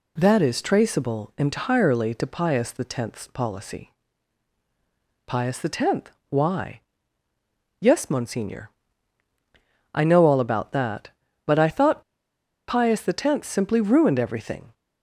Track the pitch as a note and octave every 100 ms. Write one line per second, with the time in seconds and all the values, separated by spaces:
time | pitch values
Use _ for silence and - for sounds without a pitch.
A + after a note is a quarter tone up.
0 | _ - F#3 A3 C#3+ A#2 - G3 A3 -
1 | A#2+ A2+ G#2 - C#3+ - - B3+ F3+ A#2+
2 | A2+ A#2 C#3 - E3+ C3 A#2 - B2 -
3 | A2+ - - - A#2+ F#2+ - - - _
4 | _ _ _ _ _ _ _ _ _ _
5 | _ _ - B2 B2 B2+ D#3+ - D#4+ -
6 | - _ _ C#3 D#3 F#3 G2+ - _ _
7 | _ _ _ _ _ _ _ _ G#3+ E4
8 | - C3+ A#2 B2 G2+ - G#2 _ _ _
9 | _ _ _ _ _ _ _ _ _ D3
10 | D#3 F3 D#3+ C3+ A#2 A2 - C#3 A#2+ G#2+
11 | - _ _ _ - D3+ D#3 - C#4+ -
12 | _ _ _ _ _ _ - B3 A#3 G#3+
13 | - F3 C#4+ C#4+ - - F#3+ A3+ G3+ C#4
14 | D4 B2+ A#2 G#2+ - - - _ _ _